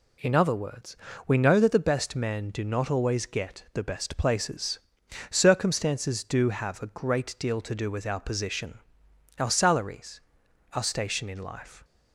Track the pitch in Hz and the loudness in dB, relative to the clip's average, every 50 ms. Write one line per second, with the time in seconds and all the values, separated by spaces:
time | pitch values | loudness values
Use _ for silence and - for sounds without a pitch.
0 | _ _ _ _ - 127 127 151 180 160 120 101 101 98 - - - - - _ | _ _ _ _ -2 2 4 4 4 2 0 -4 -4 -10 -12 -14 -18 -20 -20 _
1 | - - - - - - 135 127 127 135 175 208 220 220 - 208 160 165 147 135 | -18 -16 -16 -14 0 2 2 6 8 8 8 8 6 6 4 4 4 4 0 0
2 | - - - 135 117 110 107 104 104 101 101 - 107 107 113 120 131 135 147 127 | -2 -4 -4 -4 -2 -2 -2 -4 -4 -6 -6 -6 -4 -2 0 0 0 2 0 2
3 | 123 123 123 120 - - - 110 92 92 - - - - _ 123 104 - 95 - | 2 2 0 0 -2 -2 -4 -4 -4 -4 -10 -20 -20 -8 _ -6 -6 -6 -6 -8
4 | - - - - - 131 117 127 - - - - - - - - _ _ _ _ | -8 -8 -4 0 2 2 2 0 -2 -6 -8 -8 -6 -6 -6 -8 _ _ _ _
5 | _ _ - - - - - - - 185 185 185 - 190 160 - - 156 147 127 | _ _ -16 -16 -14 -4 0 6 8 8 8 8 2 0 0 0 0 0 0 0
6 | - 143 123 110 - _ - 127 123 120 107 - 113 101 92 - - 110 _ - | -2 -2 -4 -4 -2 _ 2 4 4 4 2 -2 -6 -8 -6 -8 -10 -12 _ -6
7 | - 127 123 127 127 - - _ - 123 113 113 - - 127 107 110 104 101 101 | -2 0 0 0 -2 -6 -10 _ -4 -2 -2 -2 -4 -6 -6 -4 -4 -4 -4 -4
8 | 98 107 101 95 - - 107 101 104 95 - - - 87 - - _ _ _ _ | -4 -4 -6 -4 -4 -4 -4 -4 -4 -4 -4 -6 -8 -10 -14 -18 _ _ _ _
9 | _ _ _ _ _ _ _ - 131 120 - - 196 180 170 139 98 101 - - | _ _ _ _ _ _ _ -6 -2 0 2 2 4 4 4 2 0 -4 -12 -14
10 | - - - - _ _ _ _ _ _ _ _ _ _ - 131 117 - - 120 | -16 -18 -20 -20 _ _ _ _ _ _ _ _ _ _ -6 -4 -4 -2 -2 -4
11 | 107 98 - - - 98 95 95 95 - - - - - - - - _ _ _ | -4 -4 -4 -6 -6 -8 -10 -10 -10 -10 -12 -14 -16 -18 -20 -20 -20 _ _ _
12 | _ _ | _ _